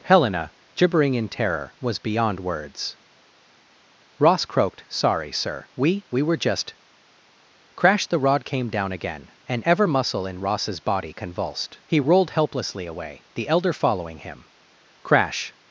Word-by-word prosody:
Helena, 110 - +4 0.2
gibbering 165 -6 +4
in 115 -4 -2
terror, - - -3
was 120 -6 -2
beyond 110 -3 -1
words. 80 -6 -6 1.2
Ross - - +6
croaked, - - -1
"Sorry, - - 0
sir. - - -3
We, 175 +10 +1
we 125 +3 +1
were 165 +2 +2
just," - - -1 1.0
Crash! 190 +3 +5
The 170 -4 0
rod 135 +1 +3
came 125 -5 -3
down 100 -3 -2
again, 90 - -8 0.2
and 120 -2 -3
ever 190 +5 +5
muscle 130 - 0
in 95 -1 -8
Ross's 100 -3 -2
body 95 -6 -2
convulsed. 90 0 -6
He 155 - +3
rolled 170 +4 +4
helplessly 130 - -2
away, 80 - -11
the - - -5
elder 175 +2 +3
following 85 - -1
him. - - -14 0.6
Crash! - - +2
125 Hz, 140 wpm, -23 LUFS, -, 1.2 s, Ross